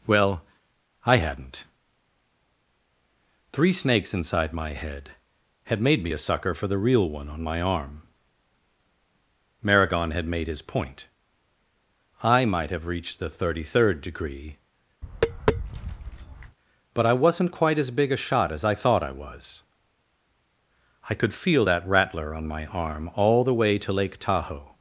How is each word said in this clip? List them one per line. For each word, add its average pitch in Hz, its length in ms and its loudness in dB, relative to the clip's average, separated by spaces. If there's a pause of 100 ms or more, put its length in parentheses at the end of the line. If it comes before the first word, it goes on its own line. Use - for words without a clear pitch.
Well, 101 340 4 (640)
I 123 120 6
hadn't. 69 480 -4 (1900)
Three 175 200 4
snakes 120 400 0
inside 85 400 -2
my 80 200 -6
head 71 380 -10 (540)
had 107 160 0
made 131 220 4
me 82 100 -2
a 76 60 -2
sucker 85 360 -2
for 98 140 -4
the 98 100 0
real 107 320 4
one 73 200 -8
on 76 140 -8
my 82 180 -2
arm. 78 420 -2 (1600)
Maragon 90 500 4
had 80 140 -2
made 85 220 -2
his 78 140 -6
point. - 460 -6 (1160)
I 127 220 4
might 85 240 0
have 85 160 -6
reached 87 340 -8
the 87 100 -6
thirty 80 340 -4
third 98 380 2
degree, 73 580 -10 (2250)
but 113 100 2
I 117 80 6
wasn't 165 400 2
quite 156 280 2
as 127 120 -2
big 135 220 0
a 131 40 0
shot 98 360 0
as 78 100 -6
I 107 120 2
thought 104 280 2
I 69 80 -6
was. - 520 -14 (1500)
I 110 60 0
could 104 200 0
feel 147 300 2
that 87 240 2
rattler 87 480 2
on 80 120 -6
my 78 200 -6
arm 80 480 -4
all 113 280 4
the 127 120 0
way 107 240 2
to 101 140 -4
Lake 98 260 -2
Tahoe. 80 600 -4